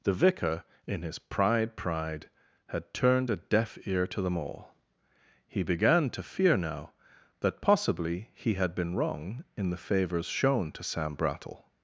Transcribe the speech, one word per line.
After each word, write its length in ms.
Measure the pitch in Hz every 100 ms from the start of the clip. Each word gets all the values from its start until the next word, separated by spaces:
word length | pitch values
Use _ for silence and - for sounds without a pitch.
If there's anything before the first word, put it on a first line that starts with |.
The 100 | -
Vicar, 500 | 92 180 180 82 82 - _ -
in 160 | 95
his 160 | 80 -
pride 560 | _ - 101 113 113
pride, 540 | - 92 80 80 78 - _ _ _ -
had 220 | 85 -
turned 400 | - 127 127 127
a 60 | 95
deaf 420 | _ 107 113 - -
ear 200 | 92 90
to 140 | -
them 160 | 92 87
all. 360 | 71 - - _ _ _ _ _ _ _ _
He 160 | 98
began 480 | 87 87 107 170 143
to 100 | -
fear 340 | 87 - 185 117
now 360 | 82 76 78 _ _ - _ _
that 180 | 98 -
possibly 720 | - 104 - 87 82 87 113
he 200 | - 117
had 200 | 95 90
been 220 | 92 85 92
wrong 480 | 156 76 82 120 - -
in 140 | 92
the 120 | 87
favours 420 | - 98 90 85 85
shown 460 | - 131 131 82
to 120 | -
Sam 320 | - - 78 73
Brattle. 500 | 78 73 - - _ _